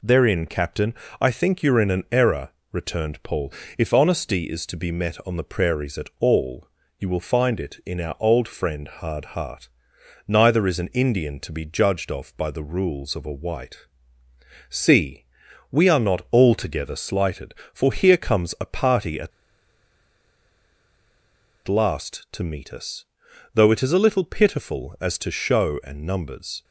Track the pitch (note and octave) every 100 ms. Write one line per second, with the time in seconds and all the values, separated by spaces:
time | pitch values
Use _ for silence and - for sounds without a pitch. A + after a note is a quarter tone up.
0 | G#2 B2+ A#2+ F2 D#2+ - F2 - G#2+ -
1 | - - B2+ - F3+ F#3 D3 A#2+ G2+ F#2
2 | - B2 A#2 D2+ C2 _ _ F2+ - F2
3 | D#2 D2+ - D#2 C#2 - - - A2 A#2+
4 | D#3+ F3 - F#2 D#2+ D#2+ - E2 F2 E2+
5 | F2 - - F2 E2 - F2 D#2 D2 D#2+
6 | - _ B2 G#2 C2 B1+ _ _ _ _
7 | F#2+ F2+ - B2 B2+ G2 C#2+ - - F2
8 | E2 - A2 A#2+ A#2 - F2 D2 D2 -
9 | E2 D2+ - - C#2 - - _ _ _
10 | - - - A2 A#2 A2+ G2 E2+ F2+ B2
11 | C3 G2+ D2+ C#2+ - D#2+ D#2 - G2+ F#2
12 | - C#2+ - - D#2 D2 D2+ F2 F#2 C#2+
13 | C#2 - D2 C#2 E2+ D2 B1+ - _ _
14 | _ _ _ _ _ - - - - B2+
15 | C#2+ - _ _ _ - _ C3+ F#3 D3
16 | G#2+ F2+ - A#2 B2+ A2+ D#2+ D2 C#2 C#2+
17 | - G2 G2 - - - - - D3+ -
18 | F#3 F3+ - G2 F2 - - - B2+ B2
19 | - D2+ C2+ _ _ _ _ _ _ _
20 | _ _ _ _ _ _ _ _ _ _
21 | _ _ _ _ _ _ - G#2 G#2 D2
22 | - - - - F2 D2+ - - - -
23 | _ _ _ - _ A2 G#2+ A2 C3 F3+
24 | A3 G3 F3 - G#3 - - - C2 -
25 | F2+ - F#2+ - - A#2 F2+ C#2+ - C#2+
26 | D#2+ F#2+ C#2+ C2 - - _